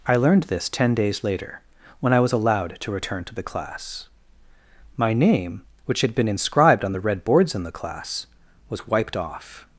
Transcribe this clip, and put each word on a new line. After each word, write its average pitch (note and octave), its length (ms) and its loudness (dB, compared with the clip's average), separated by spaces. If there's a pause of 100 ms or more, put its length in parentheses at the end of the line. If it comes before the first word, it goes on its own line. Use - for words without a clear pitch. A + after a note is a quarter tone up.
I B2 80 4
learned D#3 280 6
this - 240 -4
ten A#2+ 280 0
days G#2 280 0
later, G2 380 -6 (380)
when B2+ 140 2
I B2 60 6
was B2 140 2
allowed G#2+ 460 0
to - 120 -6
return F#2+ 340 -6
to - 100 -16
the F#2+ 80 -6
class. - 640 -10 (880)
My A2+ 160 2
name, A2+ 480 2 (240)
which - 160 -2
had A2+ 140 -2
been A#2 120 2
inscribed B2 560 4
on G2 100 -4
the F#2+ 80 -4
red G2+ 240 -2
boards D#3 300 4
in F#2 100 -4
the E2 80 -8
class, - 540 -10 (440)
was - 180 -8
wiped A2 280 0
off. - 500 -8 (120)